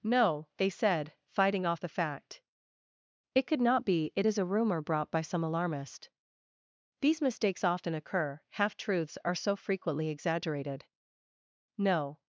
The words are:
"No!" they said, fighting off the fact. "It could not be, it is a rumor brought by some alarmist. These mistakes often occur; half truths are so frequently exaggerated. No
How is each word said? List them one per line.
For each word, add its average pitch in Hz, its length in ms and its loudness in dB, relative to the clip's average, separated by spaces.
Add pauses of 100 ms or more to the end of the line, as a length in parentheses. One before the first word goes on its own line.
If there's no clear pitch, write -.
"No!" 208 440 2 (100)
they 196 120 2
said, 170 440 0 (120)
fighting 196 400 0
off 170 160 0
the 165 80 -8
fact. 151 540 -6 (920)
"It 262 120 4
could 269 160 0
not 240 240 2
be, 165 300 2
it 196 100 0
is 208 140 2
a 190 60 0
rumor 196 360 0
brought 151 300 -2
by 160 120 0
some 165 220 -2
alarmist. 160 680 -4 (920)
These 311 220 2
mistakes 220 420 0
often 175 300 0
occur; 151 460 -4 (100)
half 208 260 -2
truths 170 480 -2
are 175 100 0
so 202 220 -2
frequently 156 520 -2
exaggerated. 147 800 -4 (880)
No 160 440 2 (160)